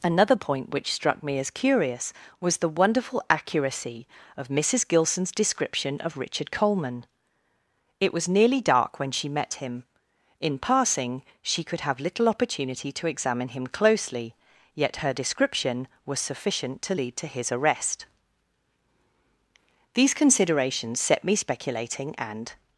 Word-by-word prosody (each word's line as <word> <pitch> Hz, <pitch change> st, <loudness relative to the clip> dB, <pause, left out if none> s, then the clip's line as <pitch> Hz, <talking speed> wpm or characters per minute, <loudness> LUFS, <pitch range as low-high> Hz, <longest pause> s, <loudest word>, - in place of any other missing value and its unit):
Another 190 Hz, +9 st, +5 dB
point 140 Hz, -, -4 dB
which 140 Hz, -, -1 dB
struck 150 Hz, -3 st, 0 dB
me 140 Hz, -2 st, -3 dB
as 135 Hz, 0 st, -3 dB
curious 245 Hz, -, +1 dB, 0.3 s
was 175 Hz, -2 st, +2 dB
the 170 Hz, -, 0 dB
wonderful 220 Hz, +10 st, +2 dB
accuracy 130 Hz, -6 st, -1 dB, 0.3 s
of 140 Hz, -2 st, -10 dB
Missus 150 Hz, -, +3 dB
Gilson's 170 Hz, +3 st, +2 dB
description 145 Hz, -9 st, -1 dB
of 165 Hz, -3 st, -6 dB
Richard 150 Hz, +3 st, -5 dB
Coleman. 165 Hz, -, 0 dB, 0.9 s
It 195 Hz, -1 st, +2 dB
was 170 Hz, +1 st, -1 dB
nearly 230 Hz, +8 st, +5 dB
dark 125 Hz, -, +3 dB
when 140 Hz, -1 st, -3 dB
she 145 Hz, +3 st, -2 dB
met 145 Hz, +1 st, -3 dB
him; 125 Hz, -3 st, -9 dB, 0.6 s
in 150 Hz, -4 st, -2 dB
passing 135 Hz, -, +2 dB, 0.2 s
she 170 Hz, -, 0 dB
could 170 Hz, +1 st, -6 dB
have 140 Hz, -2 st, -2 dB
little 180 Hz, +10 st, 0 dB
opportunity 140 Hz, -, -1 dB
to 155 Hz, -, -7 dB
examine 130 Hz, -5 st, -2 dB
him 130 Hz, 0 st, -7 dB
closely, 130 Hz, -, +1 dB, 0.4 s
yet -, -, -1 dB
her 135 Hz, -, +1 dB
description 130 Hz, -, -1 dB, 0.2 s
was 140 Hz, -2 st, -4 dB
sufficient 140 Hz, -4 st, -3 dB
to 190 Hz, -, -2 dB
lead 125 Hz, -8 st, -4 dB
to 165 Hz, -, -5 dB
his 125 Hz, -5 st, -4 dB
arrest. 155 Hz, -, +1 dB, 1.9 s
These 270 Hz, +3 st, +6 dB
considerations 140 Hz, -, +4 dB
set -, -, +3 dB
me 195 Hz, +3 st, +3 dB
speculating 135 Hz, -, -4 dB
and 110 Hz, +2 st, -8 dB
145 Hz, 140 wpm, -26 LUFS, 130-195 Hz, 1.9 s, These